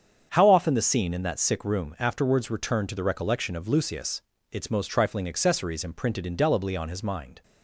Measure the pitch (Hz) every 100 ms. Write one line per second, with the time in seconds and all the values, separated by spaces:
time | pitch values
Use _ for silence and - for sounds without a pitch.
0 | _ _ _ - 208 185 - 127 - 131
1 | 87 87 90 76 - 104 104 101 76 80
2 | 123 - 131 131 117 110 - 113 101 95
3 | 92 90 90 120 - 85 95 147 - 73
4 | - - _ _ _ 104 - 107 95 -
5 | 107 104 90 - 180 170 87 80 87 -
6 | 123 101 87 87 156 113 95 92 80 90
7 | 104 92 65 - _ _